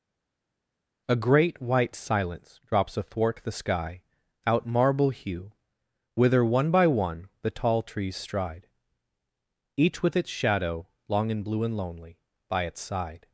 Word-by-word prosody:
A 125 - +4
great 145 +8 +4
white 125 -1 +1
silence 95 -6 -3
drops - - 0
athwart 115 +1 -1
the 115 - -5
sky, 90 -3 -4 0.5
Out 115 +1 +3
marble 135 +4 +3
hue, 100 -3 -9 0.6
Whither, 125 +1 +5
one 130 +7 +3
by 185 -1 +7
one, 95 - 0
the 110 - -1
tall 115 -2 +1
trees 95 -4 -6
stride, 95 -3 -6 1.1
Each 160 +6 +3
with 175 +1 +1
its 180 - 0
shadow, 85 -5 0 0.2
long 105 +1 0
and 105 -2 -3
blue 110 +1 -2
And 115 -1 -2
lonely, 85 -3 -9 0.3
by 90 -1 0
its 85 - -8
side. 90 -4 -6
110 Hz, 140 wpm, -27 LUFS, 90-125 Hz, 1.1 s, by